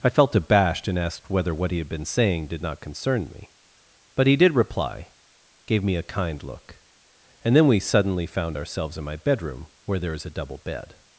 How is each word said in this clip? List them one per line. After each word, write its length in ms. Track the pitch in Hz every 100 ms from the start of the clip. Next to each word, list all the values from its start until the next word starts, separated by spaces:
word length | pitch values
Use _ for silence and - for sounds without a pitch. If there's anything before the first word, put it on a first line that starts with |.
I 60 | 127
felt 260 | - 135
abashed 520 | 101 80 104 92 76 -
and 100 | 90
asked 320 | 85 - -
whether 240 | 95 85
what 180 | 80 90
he 60 | 87
had 120 | 76
been 160 | 80
saying 420 | 78 - 110 85 76
did 140 | 82
not 200 | 82 73
concern 480 | 73 73 131 123 73
me; 240 | - - _ _ _ _ _ _
but 120 | - 127
he 80 |
did 200 | 139 180
reply, 560 | 143 107 - 67 52 - _ _ _ _ _
gave 180 | - 110
me 120 | 95
a 80 | 87
kind 380 | - - 87 73
look, 400 | 69 58 - - _ _ _ _ _ _
and 120 | 117
then 120 | 135 151
we 120 | 107
suddenly 460 | - 110 98 90
found 320 | 85 95 85 76
ourselves 400 | 76 - 80 80
in 80 |
my 120 | 73 78
bedroom 520 | - 127 80 65 78 _ -
where 140 | 95
there 140 | 85
is 120 | 78 80
a 40 |
double 280 | 80 71 69
bed. 380 | - 69 - - _